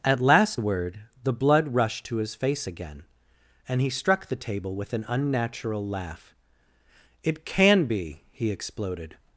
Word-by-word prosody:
At 135 -1 +3
last 145 - +6
word 100 -2 -3 0.2
the 130 - 0
blood 145 +2 +3
rushed 115 -3 0
to 115 - -4
his 110 0 -3
face 140 +3 -2
again 85 -5 -11 0.6
and 130 0 0
he 135 - +1
struck 190 +9 +1
the 130 - -3
table 100 -5 -6
with 100 +4 -8
an 110 -1 -2
unnatural 120 -5 -2
laugh. 90 -4 -8 0.9
"It 160 0 -2
can 195 -3 +6
be!" 85 - -5
he 115 -4 -3
exploded. 90 -5 -7
115 Hz, 155 wpm, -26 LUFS, 100-135 Hz, 0.9 s, last